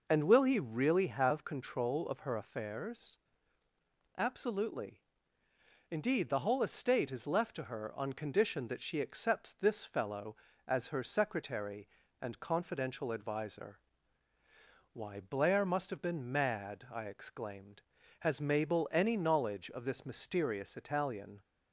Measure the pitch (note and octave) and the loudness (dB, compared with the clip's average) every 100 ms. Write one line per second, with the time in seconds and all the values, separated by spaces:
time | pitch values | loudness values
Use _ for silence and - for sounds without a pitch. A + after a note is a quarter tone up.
0 | _ D#3 D3+ B3 C4 B3+ B2 A2+ C#3+ F3 | _ 4 8 8 8 2 0 2 4 4
1 | E3+ A2+ C3 D#3+ - C#3+ - - A#2+ C#3+ | 2 2 2 2 -2 -6 -4 -2 0 0
2 | E3+ - D3 A2+ - C3 G#2+ A2 G3 A#3 | -2 -6 -2 -4 -4 -6 -4 -6 -8 -10
3 | - - _ _ _ _ _ _ _ _ | -16 -18 _ _ _ _ _ _ _ _
4 | _ - A3+ - B3+ G3 G#3+ - G2+ - | _ -4 -4 -2 -4 -2 -2 -4 -8 -12
5 | _ _ _ _ _ _ _ _ _ D#3+ | _ _ _ _ _ _ _ _ _ -4
6 | F#3 C4 D3 C#3 D3+ C4 A3 - - B3+ | 0 0 2 2 2 2 0 0 2 2
7 | D3+ B2+ - F3+ A3+ - A#2+ A2+ G#2+ - | 2 -4 0 0 0 -6 -8 -6 -6 -4
8 | C#3 C3 D3+ D#3+ A3 D3+ A#2 B2 - D3+ | -4 -2 0 2 2 0 -4 -6 -4 -4
9 | B2+ - - G3+ - - G3+ G#3 - - | -4 -2 0 0 -2 2 2 2 -4 -2
10 | G#2 G2+ G#2+ - - _ - B2+ - C3+ | -2 -4 -8 -12 -20 _ -2 -2 0 -4
11 | B2 - G#3 E3+ - A#2 G2+ G#2 G2+ _ | 0 0 2 0 -4 -6 -6 -8 -14 _
12 | _ _ B2 G#2+ - E3 F3 D3+ C3 - | _ _ -8 -8 0 0 0 -4 -4 -4
13 | B2+ A2 G2+ G#2+ G#2+ - A2 G2+ _ _ | -4 -4 -2 -4 -4 -8 -14 -14 _ _
14 | _ _ _ _ _ - - - _ A#2+ | _ _ _ _ _ -20 -20 -20 _ -10
15 | G#2 G2+ F#2+ C3+ D#3 G3+ F#3+ F#3 - D3+ | -8 -10 -6 2 4 4 4 0 -2 -4
16 | F3 E3+ B2 C#3 C3+ G#2+ G2+ G2+ A#2+ A#2 | -4 -4 -2 0 2 0 -6 -10 -8 -8
17 | G#2+ G2 - - G#2+ G2 G2 G2+ _ _ | -8 -10 -12 -8 -8 -8 -16 -20 _ _
18 | - _ E3 C#3 D3 D3 D3+ E3+ D#3 D#3+ | -20 _ -2 0 2 2 4 2 2 2
19 | G#3+ A3+ D#3+ D#3 A#2 G2+ - B2+ B2 B2+ | 2 2 4 4 2 -4 -8 -6 -4 -4
20 | C3+ - - F3+ C#3+ G2+ G2 - - D3 | -6 -8 -2 0 2 -2 -4 -10 -4 -2
21 | C#3+ G#2 G2+ G2+ _ _ _ | 0 -4 -8 -16 _ _ _